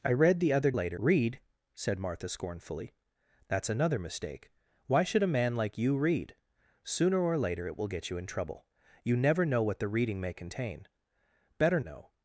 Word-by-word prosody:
"I 140 - +3
read 165 +7 +6
the 165 -5 +4
other 140 0 +4
later" 90 -6 -2
"Read!" 130 - +3 0.3
said 100 - -2
Martha 90 -1 -6
scornfully. 85 -2 -8 0.6
"That's 95 +4 -1
another 150 +8 +2
mistake. 85 -3 -8 0.3
Why - - +5
should 205 +2 +2
a 170 -10 +2
man 120 0 +2
like 110 -2 -2
you 130 +5 +2
read? 155 0 0 0.5
Sooner 185 +3 +2
or 170 -2 +2
later 90 - -2
it - - -7
will 105 - -3
get 85 - -6
you 90 - -5
in 90 - -8
trouble. - - -7 0.3
You 120 +1 +2
never 150 +8 +4
know 120 -6 +2
what 105 -2 -2
the 105 - -1
reading 110 -2 0
may 90 -2 -4
contain. 105 +5 -8 0.7
Better - - +4
know. - - -16
120 Hz, 185 wpm, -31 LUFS, 95-150 Hz, 0.7 s, read